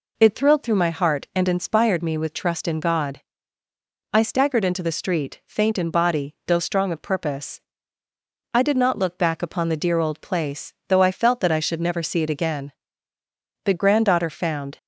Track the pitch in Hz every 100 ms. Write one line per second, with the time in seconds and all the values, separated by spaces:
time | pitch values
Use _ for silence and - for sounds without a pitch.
0 | _ _ 220 - 277 294 240 202 170 160
1 | 170 147 - 185 180 180 - 214 233 175
2 | 165 156 160 - 180 170 - 160 165 165
3 | 143 139 _ _ _ _ _ _ _ _
4 | _ 220 226 - 277 240 185 180 165 -
5 | - 170 135 - _ - 214 214 165 165
6 | 175 156 139 _ - 170 - 196 190 165
7 | - 190 151 139 - - _ _ _ _
8 | _ _ _ _ _ 240 262 254 254 254
9 | 185 _ 170 165 160 180 165 160 175 170
10 | 156 151 - 180 151 143 - _ _ 185
11 | 185 - 233 240 180 156 - 160 170 170
12 | 160 170 156 147 165 147 143 _ _ _
13 | _ _ _ _ _ _ - 175 196 214
14 | 208 175 165 - 170 151 139 -